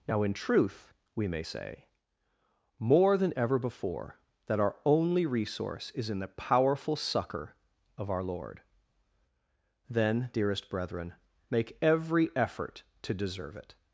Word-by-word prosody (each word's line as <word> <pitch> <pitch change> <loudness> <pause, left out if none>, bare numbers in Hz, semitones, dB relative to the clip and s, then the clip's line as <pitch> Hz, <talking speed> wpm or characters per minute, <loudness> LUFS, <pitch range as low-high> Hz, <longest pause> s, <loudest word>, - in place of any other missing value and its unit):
Now, 105 -1 +2
in 100 -1 +1
truth, - - +1 0.2
we 105 -2 -1
may 80 -3 -4
say, 80 - -10 0.9
more 180 - +6
than 185 -4 +1
ever 130 +2 +2
before, 125 -1 -6 0.3
that 110 -1 0
our 100 -1 +2
only 165 +4 +5
resource 115 -7 -3
is 115 -3 -5
in 100 -3 -3
the 95 - -5
powerful 140 +4 +2
succor - - -3 0.4
of 105 -1 -7
our 95 0 -1
Lord. 90 -2 -7 1.3
Then, 115 +1 +1
dearest 100 -3 -1
brethren, 90 -2 -6 0.4
make 115 0 -1
every 160 +1 +4
effort 115 -7 -2 0.2
to - - -3
deserve 95 -1 -6
it. - - -16
115 Hz, 135 wpm, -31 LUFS, 100-145 Hz, 1.3 s, more